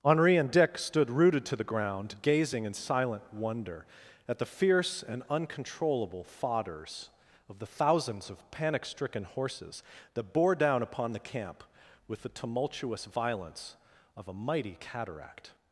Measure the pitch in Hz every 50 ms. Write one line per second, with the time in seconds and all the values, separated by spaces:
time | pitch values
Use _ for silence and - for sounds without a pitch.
0 | - 143 156 160 165 180 180 170 143 127 117 175 165 156 - - - - - 156
1 | 147 120 120 143 170 180 160 139 117 - 143 107 110 - 113 110 104 101 98 98
2 | 101 104 - 104 - 147 147 156 160 131 131 117 110 104 98 - - - 143 127
3 | 127 123 110 104 - - 110 107 110 110 113 117 107 92 85 85 - _ - -
4 | - - - _ _ - 151 - 156 - - - 190 190 185 180 175 - - -
5 | - - 131 123 - - 147 160 165 - - - 127 - - - 165 156 143 123
6 | 110 92 92 90 87 - - - - 127 117 113 107 95 82 78 80 - - -
7 | - - _ _ _ _ _ _ _ - 101 101 110 - - - 151 147 165 170
8 | 139 123 110 98 - - 98 - - _ - - 156 156 151 123 - - - -
9 | 143 127 - 151 98 - - 135 131 135 - - 90 82 - - - - - -
10 | - _ _ 117 110 92 - 156 170 185 185 147 151 147 135 120 117 - - -
11 | 120 117 113 107 - - - 123 104 87 - _ - _ _ - - - - _
12 | _ - 110 - - 120 - - - 117 117 123 139 147 - - - 123 110 -
13 | - 104 - 120 117 120 117 98 90 78 - - - - - _ _ _ _ -
14 | _ _ _ 107 98 98 92 98 110 135 160 160 117 101 87 - - - - 120
15 | 113 98 80 76 71 - - - - - - _ _ _